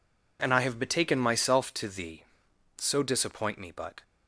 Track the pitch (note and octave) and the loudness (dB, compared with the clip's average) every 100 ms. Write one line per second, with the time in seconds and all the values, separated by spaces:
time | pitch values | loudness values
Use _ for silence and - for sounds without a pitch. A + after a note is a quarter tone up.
0 | _ _ _ _ C3+ B2+ C3 A#2 C3 E3+ | _ _ _ _ 2 2 2 -4 -2 0
1 | E3+ C3+ A#2+ A#2 - C3 - - A2 F#2 | 2 2 2 2 4 4 2 -6 -8 -6
2 | E2+ D#2+ _ _ _ _ _ - - C#3+ | -10 -10 _ _ _ _ _ -6 -2 0
3 | C3+ B2 G#2 - G#2+ G2+ F2+ - E2 - | 2 0 0 -2 -4 -4 -12 -10 -10 -12
4 | _ _ | _ _